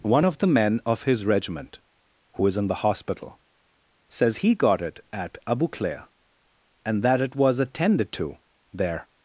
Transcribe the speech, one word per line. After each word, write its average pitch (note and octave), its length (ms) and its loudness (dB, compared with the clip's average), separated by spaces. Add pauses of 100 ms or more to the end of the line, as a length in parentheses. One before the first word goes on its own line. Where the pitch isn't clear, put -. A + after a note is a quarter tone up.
One B2+ 240 2
of F3+ 140 0
the F#3+ 100 0
men A2+ 380 2
of A#2 180 -2
his A#2 220 0
regiment G2 540 -2 (560)
who F#2+ 120 0
is F#2+ 100 0
in G2+ 120 0
the F#2+ 180 -2
hospital - 520 -4 (680)
says A#2 300 0
he A3+ 180 2
got G2+ 260 2
it E2 200 -8 (120)
at F#2 260 -10 (100)
Abu B2+ 200 -2
Klea, D2+ 360 -6 (800)
and A2 180 -2
that B2+ 200 2
it C3 120 -4
was C3+ 260 2
attended D3 520 0
to D2+ 240 -6 (380)
there." F2+ 340 -4 (160)